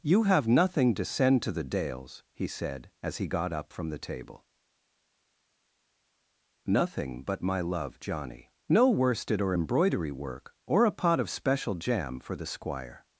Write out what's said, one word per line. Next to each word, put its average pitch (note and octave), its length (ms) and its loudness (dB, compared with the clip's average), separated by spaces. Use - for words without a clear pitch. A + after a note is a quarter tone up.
"You F#3 200 4
have F3+ 240 4
nothing B2+ 480 4
to F#2 100 -2
send C3 380 2
to G#2+ 80 -2
the D#2+ 120 -2
Dales?" C2+ 600 -4
he F#2+ 140 -4
said, C#2 420 -6
as D#2 140 -4
he F#2+ 100 -2
got E2+ 260 -2
up D2+ 180 -6
from E2 200 -4
the D2 80 -6
table. A#1+ 480 -10
"Nothing F#2+ 560 0
but - 200 -4
my F#2 200 0
love, E2+ 360 -4
Johnny." C#2 520 -8
"No A#3+ 220 6
worsted B2 500 0
or F#2+ 140 2
embroidery F#2 580 2
work, C2 460 -10
or F#3 180 4
a G#3+ 60 4
pot E3+ 300 0
of G2+ 100 -2
special C3 460 -2
jam E2 420 -2
for F#2 180 -8
the D#2 120 -8
squire?" C2 580 -8